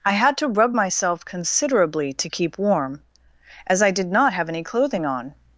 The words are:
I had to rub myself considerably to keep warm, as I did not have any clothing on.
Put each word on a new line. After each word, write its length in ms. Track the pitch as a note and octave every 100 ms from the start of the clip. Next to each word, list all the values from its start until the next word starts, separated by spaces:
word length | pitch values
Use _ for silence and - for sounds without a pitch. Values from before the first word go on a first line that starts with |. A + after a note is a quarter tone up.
I 80 | G3+
had 220 | G3+ B3+ C#4+
to 100 | D4+
rub 280 | G3+ A#3+
myself 520 | A#3+ F#3+ - F#3 E3+
considerably 880 | - F3+ E3 - D4 A#3+ E3 D#3 C#3
to 160 | C3+ E3
keep 280 | - E3+ -
warm, 440 | G3+ F3 C3+ C#3+ _ _ _ _ - - -
as 160 | F#3
I 80 | G3+
did 200 | F#3+ F#3
not 220 | G3+ C4+
have 140 | F#3 E3
any 140 | E3
clothing 420 | E3 A#3 C#4 G3
on. 300 | D3+ B2+ B2+ - _